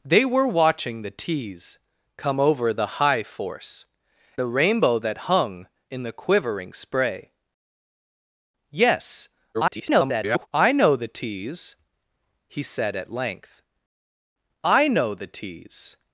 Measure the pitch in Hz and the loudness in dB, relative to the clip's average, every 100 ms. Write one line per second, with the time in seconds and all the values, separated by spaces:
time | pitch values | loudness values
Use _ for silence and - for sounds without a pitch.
0 | 135 175 262 254 269 170 160 156 131 113 | 4 4 4 2 2 4 2 2 -6 -6
1 | 101 - - 156 110 87 - - _ _ | -8 -8 -4 -4 -6 -10 -12 -14 _ _
2 | _ - 143 135 143 139 117 107 104 - | _ -6 -4 2 2 4 0 0 -4 0
3 | 147 127 104 - 95 76 - - - _ | 2 2 -4 -8 -8 -6 -8 -8 -12 _
4 | _ _ _ - 123 123 170 226 147 117 | _ _ _ -6 -2 2 2 4 2 2
5 | 107 107 - 180 120 90 92 _ _ 131 | -2 -6 0 2 2 -6 -18 _ _ -8
6 | 120 - - 202 127 101 92 - - 131 | -8 -8 2 2 2 -6 -6 -6 -2 0
7 | 127 95 - _ _ _ _ _ _ _ | 0 -2 -14 _ _ _ _ _ _ _
8 | _ _ _ _ _ _ _ 147 240 156 | _ _ _ _ _ _ _ 2 2 2
9 | - - - _ _ 113 123 - - 254 | -2 -4 -6 _ _ 0 0 -2 2 4
10 | 135 117 107 117 - 147 202 285 190 135 | 4 0 0 -2 -2 2 2 4 4 4
11 | 117 - 117 98 110 180 - - _ _ | -2 -6 -6 -6 -8 -6 -8 -10 _ _
12 | _ _ _ _ _ - 135 - 107 98 | _ _ _ _ _ -6 -2 0 -2 -4
13 | - 117 123 95 - _ _ _ _ _ | -8 -6 -6 -6 -16 _ _ _ _ _
14 | _ _ _ _ _ _ 165 233 302 202 | _ _ _ _ _ _ 2 4 4 2
15 | 120 98 95 - 98 85 - - - - | 0 -4 -8 -8 -10 -12 -12 -10 -10 -12
16 | _ | _